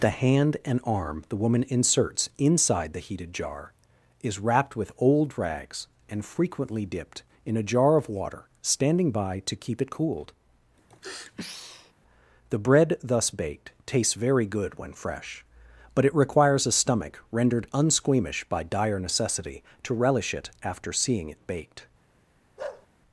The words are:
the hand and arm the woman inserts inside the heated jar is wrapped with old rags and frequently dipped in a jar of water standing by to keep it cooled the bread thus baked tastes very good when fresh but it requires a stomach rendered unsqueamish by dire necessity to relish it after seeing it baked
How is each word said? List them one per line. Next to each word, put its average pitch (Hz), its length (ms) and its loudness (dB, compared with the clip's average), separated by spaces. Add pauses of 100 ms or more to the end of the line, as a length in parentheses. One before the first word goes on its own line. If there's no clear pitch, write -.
the 110 80 4
hand 139 560 2
and 127 180 0
arm 78 460 -4
the 117 60 -4
woman 117 340 2
inserts - 720 0
inside 117 540 2
the 90 140 -10
heated 87 280 -10
jar 73 360 -8 (520)
is 101 160 -4
wrapped 117 360 2
with 104 220 -4
old 143 400 4
rags 80 480 -6 (240)
and 104 160 -6
frequently 117 640 -4
dipped 87 340 -10 (240)
in 110 100 -2
a 113 60 0
jar 123 360 4
of 143 120 0
water - 400 -8 (140)
standing 160 480 2
by 98 300 -4
to - 140 -6
keep - 240 -8
it 131 120 -2
cooled 139 420 -6 (2250)
the 117 100 0
bread 139 460 6
thus 120 260 0
baked 82 420 -8 (120)
tastes 120 300 0
very 120 340 2
good 98 320 -4
when 82 140 -12
fresh - 520 -10 (500)
but 131 100 4
it 143 100 2
requires 143 500 4
a 120 60 0
stomach 107 480 0 (140)
rendered 117 400 2
unsqueamish 139 760 2
by 85 140 -2
dire 101 380 -2
necessity 90 640 -4 (180)
to 127 120 -4
relish 123 380 0
it - 180 -8 (120)
after 90 300 -6
seeing 95 360 -2
it - 200 -18
baked 85 400 -10 (1200)